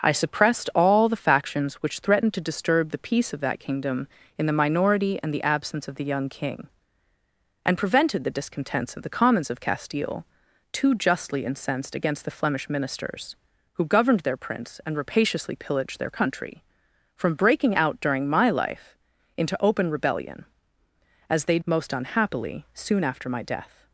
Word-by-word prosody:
I - - +6
suppressed 170 +10 +3
all 200 +6 +6
the 230 -2 -3
factions 140 0 +2
which 155 - -4
threatened 205 +2 +3
to 190 - -4
disturb 165 0 +1
the - - -8
peace 240 0 0
of 145 - -6
that 130 -2 -1
kingdom 135 -1 -4 0.3
in 155 - 0
the 150 - +1
minority 190 +7 +3
and 155 - -4
the 145 - -4
absence 150 0 -1
of 140 - -9
the 145 - -6
young 140 -1 -2
king; 135 - -8 0.9
and 180 0 +3
prevented 265 - +3
the - - -3
discontents 140 -2 -5
of - - -11
the - - -9
commons 230 - +4
of 120 - -8
Castile, - - -4 0.5
too 275 -1 +3
justly 175 - 0
incensed 135 0 -4
against 150 -3 -3
the 155 - -6
Flemish 145 -3 -2
Ministers, 140 -2 -5 0.4
who 175 - -1
governed 225 - +5
their 130 -3 -2
prince 120 -1 -9
and 155 -1 -4
rapaciously 170 - +1
pillaged 135 -2 -4
their - - -4
country, - - -4 0.5
from 175 -3 0
breaking 230 - +4
out 155 -2 +2
during 140 -1 0
my 220 +12 +5
life - - -4 0.4
into 165 -2 -1
open 200 -4 +3
rebellion, 150 -3 -3 0.8
as 160 -2 +2
they 170 -1 +3
most 160 -4 -1
unhappily, 165 - -2
soon 200 -5 +1
after 130 -3 -4
my 125 -2 -4
death. - - -9
155 Hz, 165 wpm, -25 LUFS, 140-200 Hz, 0.9 s, I